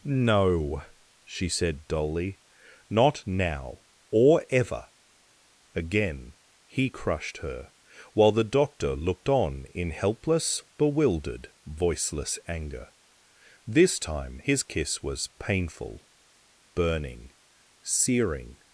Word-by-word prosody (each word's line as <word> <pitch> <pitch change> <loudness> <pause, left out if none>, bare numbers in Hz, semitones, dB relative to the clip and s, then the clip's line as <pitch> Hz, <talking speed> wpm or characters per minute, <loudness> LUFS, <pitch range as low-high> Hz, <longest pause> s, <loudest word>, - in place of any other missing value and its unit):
"No," 100 - +2 0.4
she 95 - -5
said 80 -3 -2
dully. 85 +5 -3 0.5
"Not 140 +9 +4
now, 85 -9 -3 0.3
or 140 +9 +7
ever." 125 -2 0 0.9
Again 85 - -2 0.3
he 130 0 -1
crushed 125 - -5
her, - - -10 0.4
while 105 0 +7
the 115 +1 +2
Doctor 140 - +1
looked 90 - -4
on 90 - +1
in 90 -1 -4
helpless, 115 - 0
bewildered, 145 - +1
voiceless 80 +2 -2
anger. 80 -3 -9 0.7
This 180 +11 +6
time 70 -5 -7
his 140 -1 +2
kiss - - -3
was - - -4
painful, 90 -5 -4 0.7
burning, 75 -8 -3 0.5
searing. 105 - +1
90 Hz, 95 wpm, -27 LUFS, 75-125 Hz, 0.9 s, or